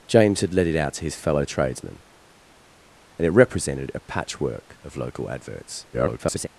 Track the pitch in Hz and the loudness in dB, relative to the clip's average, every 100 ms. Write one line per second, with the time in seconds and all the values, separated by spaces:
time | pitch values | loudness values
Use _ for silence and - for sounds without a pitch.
0 | - 117 107 98 95 92 85 80 71 - | 6 6 6 4 0 2 2 2 -2 -4
1 | 80 - 85 73 71 - 67 62 50 50 | -8 -4 0 0 0 0 -2 -2 -12 -16
2 | - - - - - - - - - - | -20 -20 -20 -20 -20 -20 -20 -20 -20 -20
3 | - - 82 98 123 - 76 67 67 - | -18 0 4 6 6 4 -4 -4 -6 -10
4 | - - - - 69 50 - - 73 69 | -6 -6 -6 -4 -4 -4 -14 -18 -14 -8
5 | 62 64 55 64 62 50 - - - - | -8 -6 -8 -8 -10 -14 -14 -16 -8 -2
6 | - 58 - - - | -2 0 -4 -4 -8